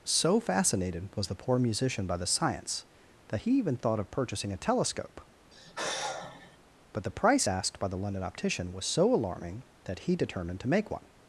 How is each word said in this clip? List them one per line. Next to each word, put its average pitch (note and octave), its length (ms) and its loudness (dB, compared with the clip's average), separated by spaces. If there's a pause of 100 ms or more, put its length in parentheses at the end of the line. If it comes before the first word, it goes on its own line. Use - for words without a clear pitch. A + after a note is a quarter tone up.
So - 360 4
fascinated F#2 760 0
was G#2 120 -2
the G2 80 -4
poor B2+ 240 2
musician B2 480 2
by F2 100 0
the F2 80 -4
science, - 600 -2 (420)
that G#2+ 140 -2
he A3+ 100 2
even A3 240 4
thought A2 240 2
of G2 100 -4
purchasing G#2 420 -2
a F#2+ 60 -4
telescope, - 640 0 (1700)
but G#2 120 -4
the - 60 -2
price B3 380 4
asked F#2 320 0
by G2+ 80 0
the F#2 100 -2
London G2 260 -4
optician F2+ 500 -4
was F#2+ 120 -8
so A3 300 4
alarming F#2+ 480 -4 (220)
that F#2 160 -6
he F3 160 0
determined F2+ 440 -4
to A#2 80 -2
make G3+ 220 2
one. - 160 -8 (220)